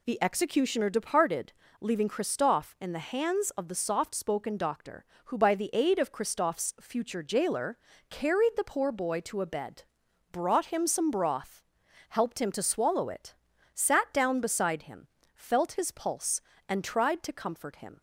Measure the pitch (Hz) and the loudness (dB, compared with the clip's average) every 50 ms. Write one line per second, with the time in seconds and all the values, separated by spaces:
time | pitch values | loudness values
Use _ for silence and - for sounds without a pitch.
0 | _ - 233 - 175 185 - - 349 294 - 294 262 - - 240 208 202 185 226 | _ -4 -2 0 0 0 0 -2 -2 2 2 2 2 2 0 0 0 2 0 -2
1 | - - - 294 330 220 165 135 151 - _ _ _ - _ _ - 214 233 208 | -2 4 4 4 6 6 2 -4 -4 -8 _ _ _ -20 _ _ -2 -2 0 2
2 | 214 214 - - 202 - - - 285 269 202 151 156 - - _ 190 180 170 160 | 0 -2 -2 -4 -4 -4 0 2 4 4 4 4 0 -6 -14 _ -8 -6 -6 -6
3 | 156 - - 262 302 339 359 403 403 - - - 180 160 180 - - - 208 226 | -8 -6 -4 -2 -2 0 0 0 -2 -2 -4 -6 -8 -6 -4 -4 -2 0 0 0
4 | 302 - - - - - 208 208 - 226 214 196 185 156 151 _ _ - - - | 0 -2 -4 -4 0 0 0 0 0 -4 -2 -2 -2 -4 -4 _ _ -16 -16 -16
5 | _ _ _ - _ - 254 214 214 202 208 190 214 - - 214 269 349 381 - | _ _ _ -20 _ -8 2 4 4 4 4 2 -2 -2 0 2 4 4 4 4
6 | 277 - - - - - - - 180 165 170 - - - - - - - - 240 | 2 -2 -2 -6 -6 -4 -2 0 0 -2 0 -2 -6 -6 -6 -10 -20 -8 -6 -6
7 | 233 - - 180 156 139 196 247 339 359 160 123 123 170 240 _ _ _ - - | -6 -4 -8 -8 -6 0 0 2 2 2 0 -2 -2 -4 -6 _ _ _ -20 -20
8 | _ _ - - - 294 349 403 453 466 427 427 392 - - 277 269 285 240 196 | _ _ -10 -4 0 2 4 4 4 4 2 0 -6 -2 -2 0 0 0 0 -2
9 | 180 170 165 170 - - - 196 190 165 - 147 135 113 - - - _ _ _ | -2 -2 -2 -2 -4 -4 -4 -4 -4 -2 -4 -6 -6 -8 -12 -18 -20 _ _ _
10 | _ _ _ _ _ _ - 175 175 180 214 294 330 - 339 330 339 320 - - | _ _ _ _ _ _ -6 -2 2 4 4 4 2 2 -2 0 0 0 0 2
11 | 330 311 240 196 175 156 139 131 - - - - _ _ _ _ _ _ _ - | 0 0 2 2 2 2 0 -2 -6 -12 -20 -20 _ _ _ _ _ _ _ -20
12 | - _ - 226 233 240 - - 254 202 190 - 170 - - - 226 294 381 285 | -20 _ 2 2 2 2 0 -2 -2 -2 0 -2 -2 -2 0 2 2 2 2 2
13 | 156 110 90 - - - _ _ _ _ _ _ _ _ _ - - - 277 349 | -2 -2 -6 -10 -14 -20 _ _ _ _ _ _ _ _ _ -4 0 2 4 2
14 | 466 - - 277 262 262 262 254 226 226 - - 196 170 160 151 - - 113 85 | 2 2 0 2 2 2 2 0 0 -2 0 2 2 0 0 -2 -6 -16 -18 -18
15 | - _ _ _ _ _ _ _ - - 233 240 330 - - - 349 - - - | -20 _ _ _ _ _ _ _ -2 2 2 2 2 2 -2 -4 -4 -4 -6 -4
16 | - - - 139 - - - - _ _ _ _ _ - 190 196 180 - - 233 | -4 -4 -4 -2 -4 -4 -4 -4 _ _ _ _ _ -4 -4 -4 -4 -2 0 2
17 | 233 285 339 339 - - - - - 185 165 - - 147 - - - 95 - - | 2 2 0 -2 -6 -12 -12 -8 -8 -8 -8 -8 -12 -14 -14 -14 -18 -18 -16 -18